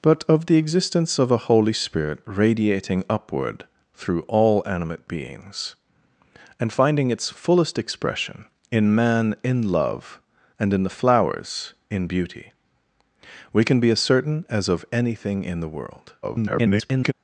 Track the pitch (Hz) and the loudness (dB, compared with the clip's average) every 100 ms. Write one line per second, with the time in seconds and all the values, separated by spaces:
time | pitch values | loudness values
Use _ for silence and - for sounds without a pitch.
0 | 160 160 - 156 165 160 156 175 - 175 | 4 2 4 2 4 2 4 -2 0 -2
1 | 165 - 127 117 - 113 110 110 - 82 | 0 0 2 2 4 4 4 0 -4 -4
2 | 76 73 - 98 107 113 107 95 - 92 | -4 -6 -8 2 2 4 2 0 0 -4
3 | - 107 - 71 62 55 - _ _ _ | -2 -4 -2 -4 -4 -8 -18 _ _ _
4 | - 85 - 110 110 104 101 90 82 82 | -4 -4 0 2 4 2 0 -4 -6 -8
5 | - 85 64 69 98 - - - _ _ | -10 -10 -10 -14 -16 -12 -12 -14 _ _
6 | _ _ _ - - _ 117 - 135 147 | _ _ _ -20 -20 _ -4 2 2 2
7 | 131 113 - - - 180 156 - 110 - | 0 -2 -6 -6 2 2 2 -4 -8 -6
8 | - - - - - _ _ 113 104 110 | -6 -4 -8 -10 -20 _ _ 2 4 4
9 | 117 113 110 - 127 127 107 87 64 52 | 2 2 0 -2 -2 -2 0 0 0 -4
10 | - - _ _ _ _ 104 98 92 - | -12 -20 _ _ _ _ 0 0 -2 0
11 | 123 120 82 50 - - - _ _ 101 | 2 4 2 -4 -10 -12 -14 _ _ -6
12 | 87 90 87 - - _ _ _ _ _ | -2 -2 -4 -8 -20 _ _ _ _ _
13 | _ _ - - - 107 117 127 117 107 | _ _ -20 -20 -2 0 4 4 4 2
14 | - 127 151 151 - 107 95 85 - 120 | 2 2 2 -6 -4 -4 0 -2 -2 -2
15 | 120 110 101 98 90 87 80 76 60 - | -2 -2 -4 -4 -4 -6 -6 -8 -12 -14
16 | - _ - - 107 - 113 101 - 131 | -20 _ -8 -4 -2 0 2 0 0 -2
17 | 127 - | -2 -4